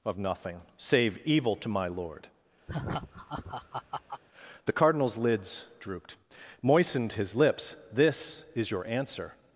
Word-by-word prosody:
Of - - -3
nothing 90 -3 -5 0.2
save 110 -6 +3
evil 155 0 +3
to 115 - -6
my 95 -4 -1
lord." 90 -1 -9 2.4
The - - +1
Cardinal's 145 -8 +4
lids 115 -5 -1
drooped; - - -11 0.5
moistened 135 - +4
his 100 -3 -4
lips." - - +3 0.2
This 155 +2 +2
is 115 -3 -1
your 90 - -3
answer?" 130 +4 -4
115 Hz, 115 wpm, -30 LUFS, 95-150 Hz, 2.4 s, Cardinal's